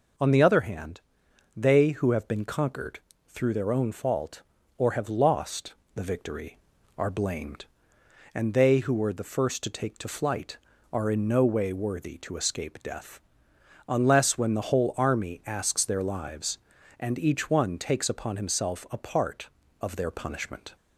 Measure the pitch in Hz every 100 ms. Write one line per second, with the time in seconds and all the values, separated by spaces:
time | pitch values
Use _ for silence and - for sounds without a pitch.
0 | _ _ 135 135 160 196 - 82 78 85
1 | _ _ _ _ _ - 131 139 151 147
2 | 127 117 - 107 107 - 151 - - -
3 | _ _ _ - 123 107 98 127 120 -
4 | 131 92 78 - _ _ _ - 123 120
5 | 104 107 147 113 - - - - _ -
6 | 92 90 - 73 80 _ _ _ _ -
7 | 98 95 98 82 73 73 - _ _ _
8 | _ - - - 113 117 131 135 131 117
9 | 107 98 101 - 131 - - - 110 -
10 | - - 147 - - - _ _ _ 117
11 | 107 107 107 123 127 110 98 95 104 90
12 | 90 - - 85 - - 78 - - 73
13 | - - _ _ _ _ _ - - 120
14 | 127 139 135 - 113 107 - 131 123 -
15 | 131 123 90 85 - 107 - - - 98
16 | 95 95 78 76 - - _ _ - -
17 | 120 123 160 139 - 156 104 87 - 131
18 | - - 113 104 98 - 92 90 - 110
19 | - 160 90 - - _ _ _ 101 90
20 | 85 - - 78 - - - - _